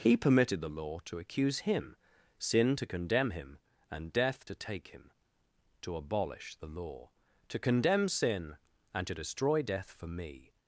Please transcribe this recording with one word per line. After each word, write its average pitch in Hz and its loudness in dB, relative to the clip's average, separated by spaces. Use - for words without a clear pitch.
He 117 8
permitted 127 4
the 78 -4
Law 78 -6
to 85 -8
accuse 139 0
Him, 69 -2
sin 117 4
to 120 -4
condemn 104 0
Him, 71 -10
and 80 -8
death 127 0
to 98 -8
take - -8
Him, 69 -20
to 87 -4
abolish 78 -4
the 78 -12
Law, 78 -10
to 117 -4
condemn 156 4
sin, 92 0
and 92 -2
to 90 -4
destroy 139 0
death 95 -6
for - -12
me. 80 -10